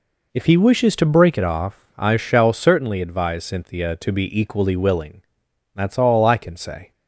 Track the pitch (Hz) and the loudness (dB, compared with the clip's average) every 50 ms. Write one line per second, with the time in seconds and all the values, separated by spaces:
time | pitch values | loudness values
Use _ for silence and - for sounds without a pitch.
0 | _ _ _ _ _ _ _ 127 - - 165 175 196 240 247 - - 220 - - | _ _ _ _ _ _ _ -2 2 4 4 4 4 4 2 2 0 -2 0 0
1 | 165 156 151 170 175 175 - 120 92 87 82 80 87 98 - _ _ _ _ - | -2 2 4 4 4 4 2 0 -2 -2 -2 -4 -4 -6 -8 _ _ _ _ -4
2 | 101 104 113 113 - - - 120 113 113 113 - - 170 185 160 135 113 101 92 | 0 0 0 0 -2 0 2 4 4 2 0 2 2 2 2 2 0 -4 -4 -4
3 | 90 85 85 92 87 85 85 85 - - 95 90 85 _ - 85 85 85 85 - | -6 -6 -4 -4 -4 -4 -4 -6 -8 -8 -8 -8 -8 _ -8 -6 -4 -4 -6 -4
4 | - 104 98 98 95 - - 110 110 - - 101 98 95 92 90 92 98 92 82 | -6 -4 -2 -2 -4 -4 -2 -4 -4 -4 -2 -2 0 0 0 0 0 0 0 -2
5 | 78 73 - - _ _ _ _ _ _ _ _ _ _ _ 98 98 101 - - | -4 -10 -18 -20 _ _ _ _ _ _ _ _ _ _ _ -8 -8 -6 -2 0
6 | 127 123 117 110 110 113 117 110 - - 85 85 - - 69 85 101 _ _ _ | 2 2 4 4 4 4 2 0 -2 -14 -16 -14 -14 -14 -14 -14 -18 _ _ _
7 | _ | _